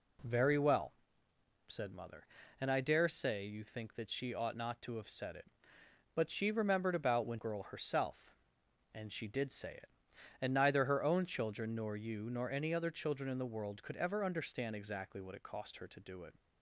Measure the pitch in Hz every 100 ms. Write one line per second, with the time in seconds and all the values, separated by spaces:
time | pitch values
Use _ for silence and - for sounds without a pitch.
0 | _ - 123 120 135 147 143 123 76 _
1 | _ _ _ _ _ _ - - 101 95
2 | 87 78 - - - - 135 135 135 156
3 | 170 - 135 104 101 107 107 123 110 -
4 | 113 - 123 98 113 107 117 117 - 113
5 | 104 - 98 85 - _ - - - -
6 | _ - 165 - 202 220 202 190 185 175
7 | 135 120 117 117 113 104 - 104 - 156
8 | 95 - - _ _ _ _ _ _ 110
9 | 107 - 110 135 139 - 87 71 - _
10 | _ - - - 131 135 139 139 131 139
11 | 143 180 180 - 110 101 113 113 107 107
12 | 110 107 110 123 123 139 156 165 165 -
13 | 156 135 135 131 127 110 104 101 - 113
14 | 180 208 190 165 - - 117 107 104 98
15 | 92 101 95 98 - 104 - - 95 -
16 | 104 92 80 - _ _